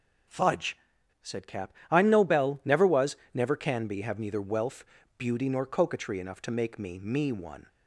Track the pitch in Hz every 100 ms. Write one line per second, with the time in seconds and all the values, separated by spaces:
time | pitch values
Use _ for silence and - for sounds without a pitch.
0 | _ _ _ - 185 - - - _ _
1 | _ _ - 101 - 101 95 _ - 165
2 | 208 214 175 156 135 139 - 151 190 143
3 | 143 - _ 127 120 151 151 120 110 98
4 | 110 101 107 104 98 110 120 - - _
5 | _ _ 123 120 135 131 135 - 165 -
6 | - 95 92 92 - 117 117 - 98 90
7 | 98 135 147 107 85 69 - _